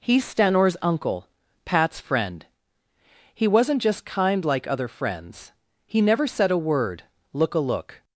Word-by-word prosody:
He's 255 +1 +3
Stanor's 190 -3 +3
uncle... 155 - -2 0.4
Pat's 160 -2 +1
friend 100 - -3 1.0
he 220 - +4
wasn't 245 +6 +3
just 215 -2 0
kind 190 -1 0
like 135 -3 -1
other 130 -2 -3
friends.... 85 -6 -8 0.4
He 220 - 0
never 220 +8 +3
said 200 -7 +1
a 180 - +3
word... 140 - -2 0.3
look 160 +4 0
a - - +3
look." 135 -5 -4
170 Hz, 145 wpm, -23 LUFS, 130-210 Hz, 1.0 s, he